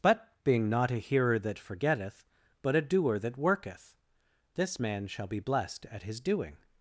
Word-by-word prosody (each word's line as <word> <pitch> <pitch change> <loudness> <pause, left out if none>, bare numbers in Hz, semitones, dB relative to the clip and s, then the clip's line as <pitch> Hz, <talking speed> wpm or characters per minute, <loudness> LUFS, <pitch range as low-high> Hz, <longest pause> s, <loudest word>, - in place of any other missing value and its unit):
But... 225 +3 +5 0.2
being 115 -6 +4
not 120 +2 +3
a 125 - -1
hearer 120 0 +3
that 105 -1 -4
forgetteth, 100 - -2 0.4
but 135 +1 +2
a 160 - +6
doer 155 - +2
that 115 +4 -5
worketh, 190 +7 -1 0.6
this 180 -5 -1
man 105 -4 -2
shall 100 0 -7
be 105 - -4
blessed 135 +5 -2
at 105 -4 -12
his 110 +3 -8
doing." 125 - -1
125 Hz, 175 wpm, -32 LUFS, 105-155 Hz, 0.6 s, a